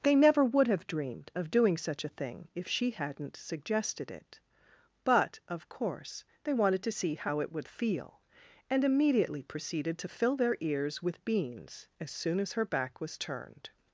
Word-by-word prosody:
They 285 Hz, -1 st, +7 dB
never 295 Hz, 0 st, +9 dB
would 270 Hz, +1 st, +5 dB
have 195 Hz, -6 st, +1 dB
dreamed 150 Hz, -9 st, -5 dB
of 180 Hz, -3 st, -4 dB
doing 225 Hz, -7 st, +6 dB
such 155 Hz, -2 st, -4 dB
a 150 Hz, -, -4 dB
thing 140 Hz, +4 st, -8 dB
if 175 Hz, 0 st, -6 dB
she 245 Hz, 0 st, +1 dB
hadn't 145 Hz, -, -6 dB
suggested 215 Hz, +7 st, -3 dB
it, -, -, -14 dB, 0.6 s
but, 250 Hz, -4 st, +4 dB
of 175 Hz, -1 st, -8 dB
course, -, -, -5 dB, 0.2 s
they 295 Hz, -1 st, 0 dB
wanted 195 Hz, -5 st, +4 dB
to 225 Hz, -, 0 dB
see 175 Hz, -7 st, -1 dB
how 150 Hz, -1 st, -2 dB
it 150 Hz, -, -3 dB
would 155 Hz, -2 st, -6 dB
feel, 230 Hz, -3 st, -3 dB, 0.5 s
and 265 Hz, +1 st, +3 dB
immediately 270 Hz, -, +4 dB
proceeded 160 Hz, +3 st, -4 dB
to 180 Hz, -, -6 dB
fill 240 Hz, +8 st, +1 dB
their 240 Hz, -3 st, +3 dB
ears 145 Hz, -1 st, -2 dB
with 175 Hz, -1 st, -3 dB
beans 180 Hz, -, -3 dB
as 155 Hz, -4 st, -8 dB
soon 170 Hz, +3 st, -1 dB
as 200 Hz, -2 st, -2 dB
her 225 Hz, -1 st, +1 dB
back 130 Hz, -6 st, -3 dB
was 160 Hz, 0 st, -6 dB
turned." -, -, -8 dB
180 Hz, 180 wpm, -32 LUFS, 155-235 Hz, 0.6 s, never